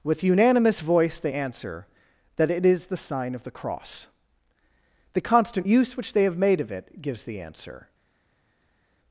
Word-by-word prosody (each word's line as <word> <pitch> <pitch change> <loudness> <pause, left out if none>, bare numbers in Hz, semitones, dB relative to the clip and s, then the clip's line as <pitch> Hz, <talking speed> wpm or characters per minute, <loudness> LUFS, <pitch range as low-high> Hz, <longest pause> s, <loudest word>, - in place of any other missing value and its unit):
With 155 +4 -2
unanimous 225 +4 +5
voice 165 0 +1
they 155 -4 -4
answer, 125 -10 -8 0.5
that 160 +1 +2
it 175 +1 -2
is 180 -1 +3
the 185 - -5
Sign 130 -6 -6
of 125 - -13
the - - -12
Cross. - - -10 1.1
The 185 - 0
constant 230 -4 +2
use 250 +4 +3
which 245 - -7
they 205 - +4
have 185 -3 -1
made 195 0 +3
of 110 - -8
it, 95 - -12
gives 140 -7 -7
the 105 -5 -10
answer. 80 -2 -16
175 Hz, 165 wpm, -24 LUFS, 135-200 Hz, 1.1 s, unanimous